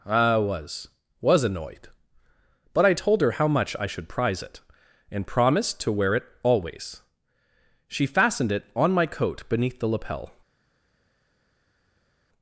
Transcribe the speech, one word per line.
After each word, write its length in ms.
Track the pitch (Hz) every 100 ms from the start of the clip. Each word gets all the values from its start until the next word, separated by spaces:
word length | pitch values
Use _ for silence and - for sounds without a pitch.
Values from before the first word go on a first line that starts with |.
I 340 | 101 110 117 113
was 500 | 104 87 76 - - _ _ _
was 240 | 123 165
annoyed, 460 | 120 90 73 50 - _ _ _ _ _ _ _ _
but 120 | 156
I 100 | 196
told 260 | 175 - 214
her 120 | 131
how 180 | - 151
much 280 | 143 101 -
I 80 | 101
should 200 | - 82
prize 360 | - 123 92
it, 160 | - - _ _ _ _ _
and 160 | 104 95
promised 540 | - 123 160 240 -
to 120 | -
wear 220 | 104 98
it 80 | 113 - _
always. 580 | 123 117 82 - - - _ _ _ _ _ _ _ _ _
She 180 | - 139
fastened 460 | - 226 - 117
it 140 | 101 _ 120
on 160 | 160
my 140 | 185 165
coat 420 | - 110 - -
beneath 320 | 113 123 -
the 80 | 113
lapel. 480 | 110 - 71 - _ _ _ _ _ _ _ _ _ _ _ _ _ _ _ _ _ _ _ _ _